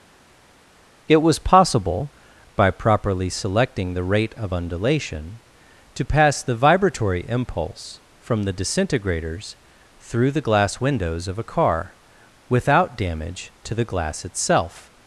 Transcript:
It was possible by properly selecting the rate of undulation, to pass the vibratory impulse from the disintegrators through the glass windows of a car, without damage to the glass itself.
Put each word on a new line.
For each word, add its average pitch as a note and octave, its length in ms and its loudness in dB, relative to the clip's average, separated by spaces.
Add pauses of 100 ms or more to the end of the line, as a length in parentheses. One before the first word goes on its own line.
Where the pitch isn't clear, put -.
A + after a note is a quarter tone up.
(1080)
It D#3 140 6
was D#3+ 180 4
possible C3 720 2 (460)
by G2 140 4
properly G2 580 0
selecting G2 640 -2
the F2+ 120 -4
rate G#2+ 320 0
of F#2+ 180 -6
undulation, F2 840 -4 (560)
to C#3 100 -4
pass D3+ 380 2
the B2 120 -2
vibratory C3 760 2
impulse - 720 -6 (200)
from G#2+ 240 -2
the G2 80 -2
disintegrators F#2+ 1040 -4 (420)
through B2 320 0
the D3+ 100 -2
glass G#2 400 2
windows F#2 460 -2
of F#2+ 120 -8
a A2+ 40 -8
car, F2+ 520 0 (540)
without C#3+ 480 2
damage F2 560 -6 (120)
to - 100 -6
the A2+ 100 -2
glass E2 400 -4
itself. - 680 -4 (140)